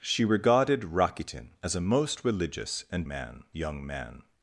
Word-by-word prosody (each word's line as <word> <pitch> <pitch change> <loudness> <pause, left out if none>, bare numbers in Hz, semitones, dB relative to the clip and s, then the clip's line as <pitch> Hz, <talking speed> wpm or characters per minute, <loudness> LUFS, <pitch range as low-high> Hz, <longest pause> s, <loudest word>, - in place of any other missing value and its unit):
She 115 - +2
regarded 120 +6 +5
Rakitin 90 - -1
as - - -2
a - - -1
most 130 +11 +1
religious 95 -8 -2
and 90 -1 -3
man 70 -3 -9
young 75 -3 -6
man. 70 -3 -9
90 Hz, 150 wpm, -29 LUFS, 75-120 Hz, -, regarded